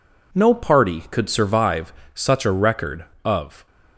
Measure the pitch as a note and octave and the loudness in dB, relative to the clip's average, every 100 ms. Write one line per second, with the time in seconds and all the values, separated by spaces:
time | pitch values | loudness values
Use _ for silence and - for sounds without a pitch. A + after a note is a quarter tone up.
0 | _ _ _ F#3 A3+ A#3 - C#3+ G2 - | _ _ _ 2 2 2 4 4 4 -2
1 | - - G#2 - G2+ A2 A2 E2 E2 - | -6 -4 -4 -2 0 0 0 -2 -8 -18
2 | - - - C3 G#2+ F#2+ G#2+ A2 D#2 D#2 | -20 -8 -2 0 0 0 0 -2 -8 -12
3 | - - A2 F#2+ C#2+ - _ _ _ | -16 -10 -4 -4 -4 -18 _ _ _